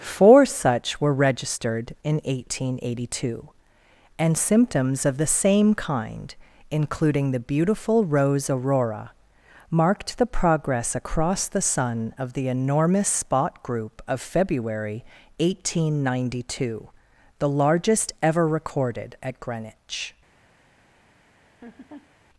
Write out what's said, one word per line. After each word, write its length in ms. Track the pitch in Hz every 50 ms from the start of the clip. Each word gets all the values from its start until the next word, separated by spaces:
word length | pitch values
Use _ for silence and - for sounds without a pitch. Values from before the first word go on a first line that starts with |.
Four 460 | - - - - 190 208 247 285 277
such 520 | - - - - 135 123 117 - - - -
were 140 | 147 147 143
registered 800 | 131 139 135 127 - - - - - - 120 113 113 117 - 156 _ -
in 180 | 151 151 156 -
eighteen 540 | - 135 131 - - - - 135 127 127 123
eighty 400 | - 123 120 120 123 - - -
two; 260 | - 123 117 117 - - _ _ _ _ _ _ _ _ _ _ _ _ _
and 180 | - 160 165 160
symptoms 720 | - - - 208 226 247 - - 143 131 131 135 135 -
of 120 | - 131
the 100 | 135 156
same 480 | - - - - 196 196 208 208 214 214
kind, 580 | - - - 147 120 107 113 110 110 101 - - - - - _ - - -
including 580 | 147 156 151 - - - 165 151 139 143 139 139
the 100 | 131 123
beautiful 640 | 117 - 143 147 170 190 220 - - - 220 233 214
"Rose 460 | 160 147 143 139 139 139 143 139 -
Aurora," 600 | 139 127 123 135 139 131 123 113 107 107 110 110 _ _ _ _ _ _ _ _ - - - -
marked 480 | 160 165 160 175 208 - - - -
the 80 | - 247
progress 680 | - - - - 170 160 151 - - 131 117 120 - -
across 520 | 127 _ - - 165 156 170 196 185 -
the 140 | - - 202
sun 540 | 180 - - 156 131 123 117 113 113 110 -
of 160 | - 135 123 123
the 140 | 143 131
enormous 600 | 131 127 127 131 135 139 151 160 170 185 202 202 -
spot 520 | - - - - - 131 147 180 - -
group 400 | - - 120 113 110 107 _ - -
of 120 | - 131 127
February, 880 | - - - 170 190 190 175 127 113 113 110 107 107 107 107 117 - - - - - _ _ -
eighteen 640 | 160 175 196 - _ - - 170 160 156 151 147
ninety 580 | 139 131 127 127 127 123 123 123 120 - - -
two 300 | 139 120 113 104 - - _ _ _ _ _ _ _ _ _
the 120 | _ 147 143
largest 640 | 143 143 139 147 160 175 - 220 220 214 - - - _ -
ever 240 | 160 156 175 170
recorded 720 | 156 160 156 _ - - 147 131 123 110 110 104 117 - _
at 180 | - 131 120 _
Greenwich. 760 | - 127 117 113 110 110 - _ _ _ - - - - - _ _ _ _ _ _ _ _ _ _ _ _ _ _ _ _ _ _ _ _ _ _ _ _ _ _ _ _ _ 240 233 - - 254 _ 302 277 _ _ _ _ _ _ _